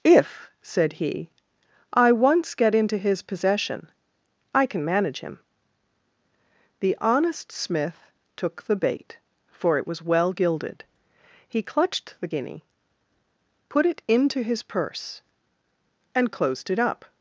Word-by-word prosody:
"If," 345 - +6
said - - 0
he, - - -5 0.6
"I 245 -1 +7
once 275 +8 +4
get 225 -3 +4
into 215 -1 +3
his 200 -2 0
possession, 195 +2 -1 0.7
I 270 - +5
can 190 - -5
manage 190 +6 0
him." - - -12 1.4
The 190 -1 +1
honest 290 +9 +1
smith 160 -2 -3 0.4
took 170 -2 -5
the 215 - +1
bait, 200 - -3 0.3
for 170 -5 +1
it - - -2
was 170 -1 -7
well 170 +2 +2
gilded; 175 -4 -2 0.6
he 225 -3 -2
clutched 310 - -1
the - - -5
guinea, - - -7 1.1
put 300 +2 +3
it 345 -2 0
into 255 +3 +3
his 235 -1 -2
purse, - - -6 0.9
and 250 -3 +2
closed 130 -2 -2
it 185 - 0
up. 240 - 0
215 Hz, 130 wpm, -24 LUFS, 180-250 Hz, 1.4 s, I